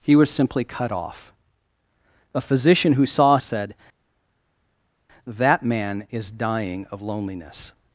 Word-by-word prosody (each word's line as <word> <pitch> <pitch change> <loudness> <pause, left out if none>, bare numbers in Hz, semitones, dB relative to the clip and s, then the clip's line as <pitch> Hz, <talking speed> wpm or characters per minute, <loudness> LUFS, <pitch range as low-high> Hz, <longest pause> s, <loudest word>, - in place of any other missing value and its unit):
He 145 - +5
was 150 -1 +7
simply 135 -3 0
cut 120 0 -6
off. - - -9 1.0
A - - -2
physician 155 +4 +4
who 140 0 +3
saw 140 +1 +5
said, 105 -5 -6 1.5
"That 125 +4 +2
man 105 -3 -3
is 110 -4 -7
dying 110 -4 -5
of 100 0 -13
loneliness." 100 -7 -8
115 Hz, 120 wpm, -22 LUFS, 105-140 Hz, 1.5 s, was